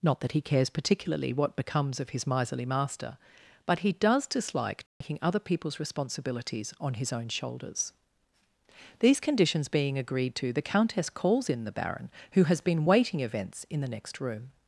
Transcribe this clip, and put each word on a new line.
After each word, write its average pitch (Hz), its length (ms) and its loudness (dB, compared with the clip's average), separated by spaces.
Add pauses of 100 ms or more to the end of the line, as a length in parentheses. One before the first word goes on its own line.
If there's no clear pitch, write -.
Not 151 180 2
that 123 100 -2
he 151 100 2
cares 135 280 4
particularly 151 640 0
what 143 240 0
becomes 139 440 -2
of 131 100 -8
his - 180 -4
miserly 127 380 -2
master 131 520 -4 (500)
but 175 120 2
he 196 140 2
does 233 320 4
dislike 120 580 -4
taking - 380 -10
other 170 180 0
people's - 400 -4
responsibilities 123 1000 -6
on 131 140 -2
his 123 180 -4
own 117 160 -6
shoulders. - 640 -6 (1040)
'These 262 200 6
conditions 180 480 2
being 139 320 0
agreed 127 340 0
to, 127 180 -2
the 139 120 0
Countess 208 480 2
calls 233 360 2
in 120 160 -2
the 107 80 -6
Baron, - 380 -6 (220)
who 190 140 8
has 156 140 4
been 165 280 2
waiting 190 340 6
events 107 500 -4
in 151 120 -2
the 135 80 -4
next - 320 -10
room. 123 300 -6 (180)